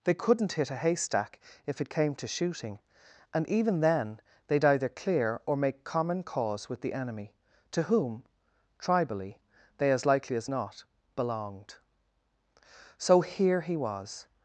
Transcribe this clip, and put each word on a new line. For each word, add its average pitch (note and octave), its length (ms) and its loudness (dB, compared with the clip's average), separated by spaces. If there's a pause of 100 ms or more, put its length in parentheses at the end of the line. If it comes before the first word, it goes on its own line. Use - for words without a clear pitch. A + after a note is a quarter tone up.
They F3+ 100 2
couldn't A3 400 2
hit C#3+ 180 -2
a C3+ 40 -6
haystack B2+ 640 -2 (260)
if C#3+ 140 -6
it C#3+ 100 -4
came D3+ 260 0
to - 120 -8
shooting, A#2 520 -6 (540)
and D#3+ 140 0
even G#3+ 340 2
then C#3 380 0 (280)
they'd D3 180 4
either C#3 240 6
clear B2 560 0
or D3 100 0
make C#3 280 -2
common F3 400 -2
cause A2 460 -4
with B2 120 -6
the - 120 -4
enemy, A2+ 400 -8 (400)
to E3 120 0
whom, C#3 400 0 (540)
tribally, A2+ 600 0 (400)
they C#3 120 2
as C3 160 2
likely C#3 300 2
as A2+ 120 -4
not B2+ 380 -6 (320)
belonged. G#2+ 600 -6 (1200)
So F3+ 240 6
here F#3 400 0
he E3 140 -4
was. G#2 520 -6 (160)